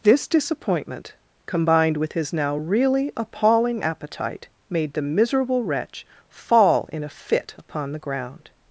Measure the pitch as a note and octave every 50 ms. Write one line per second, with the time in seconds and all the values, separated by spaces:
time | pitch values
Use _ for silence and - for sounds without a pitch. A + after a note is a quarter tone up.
0 | _ G#3 B3 D4 - - - D#4 - - D4+ _ - - F3+ D#3 - - B2+ -
1 | - - - _ _ _ _ _ _ - - E3+ E3 D#3+ D#3+ D#3+ D#3+ D#3+ D#3 D3
2 | D#3 D#3 - E3+ D3+ - - D#3+ D3 C#3+ D3 D3+ D#3 E3 F#3+ A#3 C4 C4+ C4 C4+
3 | C4+ C#4+ - - A3 _ - - - A3 A3+ A3+ A#3 A#3+ A#3+ A3 - D#3+ D#3+ _
4 | - D3+ - - A2 A2 - - - _ _ _ _ _ F3+ E3 D#3 D3 - D3+
5 | C#3+ C#3+ D3+ F#3+ A3+ A#3 - C4+ C4 A#3+ B3+ B3+ A#3 F#3 C#3+ B2+ - - - -
6 | - _ - - _ _ _ - - - A#3 A#3 G#3 F3+ C#3+ A#2+ - - - D#3
7 | D3 D3+ - - - - - - - - - - - _ - D#3 C#3+ C#3 D3 D3+
8 | - C#3+ C3+ C3+ B2+ B2 C3+ C#3 _ - _ _ _ _